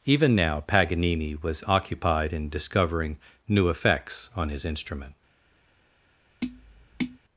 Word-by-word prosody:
Even 145 -1 +5
now 80 -7 +3
Paganini 85 -5 +2
was 80 0 -5
occupied 85 -5 +1
in 75 -3 -5
discovering 80 -2 0 0.3
new 100 -3 +5
effects 85 - 0
on 80 - -2
his 70 -2 -7
instrument. 75 -3 -6
85 Hz, 100 wpm, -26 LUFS, 75-95 Hz, 0.3 s, Even